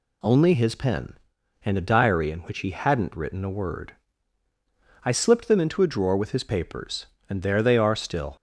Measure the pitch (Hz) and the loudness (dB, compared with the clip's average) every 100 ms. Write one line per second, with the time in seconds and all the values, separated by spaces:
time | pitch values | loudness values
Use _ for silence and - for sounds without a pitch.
0 | _ _ 104 131 175 127 113 - 135 82 | _ _ 2 4 6 4 0 0 -2 -2
1 | 60 - _ _ _ _ 104 98 87 113 | -6 -16 _ _ _ _ -2 -2 2 4
2 | 120 87 76 80 - - 98 - 139 135 | 4 2 0 -6 -10 -8 -8 -2 0 0
3 | 92 80 73 92 98 98 90 58 - _ | -2 -4 -6 -6 -6 -6 -6 -6 -12 _
4 | _ _ _ _ _ _ _ _ _ _ | _ _ _ _ _ _ _ _ _ _
5 | 127 127 - 233 - 208 180 - 180 110 | -4 0 2 2 4 2 2 0 0 2
6 | 92 98 107 131 - 95 80 62 - - | 0 0 -2 -4 -2 -4 -4 -10 -10 -12
7 | - _ _ 98 95 101 117 120 107 107 | -12 _ _ -4 0 2 4 4 2 0
8 | - 85 73 - | -6 -6 -8 -10